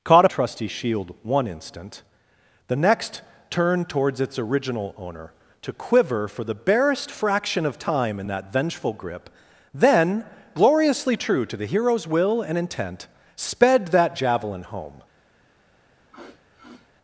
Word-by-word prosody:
Caught 170 +2 +9
trusty 110 - -3
shield 100 -8 -5
one 130 +2 0
instant, 80 -5 -13 0.7
the 125 - -1
next 195 - +1 0.3
turned 175 0 0
towards 140 -4 -1
its 135 0 -3
original 125 -4 -3
owner, 85 -4 -13 0.3
to - - -8
quiver 125 - +1
for 115 +4 -9
the 110 0 -5
barest 265 - +1
fraction 205 - -1
of 140 - -4
time 125 -11 -2
in 95 - -9
that 95 -1 -7
vengeful 135 +7 -2
grip, - - -13 0.4
then, 210 -3 +4 0.3
gloriously 285 -5 +4
true 125 - -1
to 120 - -9
the 105 -1 -6
hero's 225 - 0
will 190 +8 +1
and 170 -3 -4
intent, 100 - -6 0.3
sped 245 -5 +3
that 170 0 +3
javelin 105 -7 -2
home. 90 - -13
140 Hz, 130 wpm, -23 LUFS, -, 0.7 s, Caught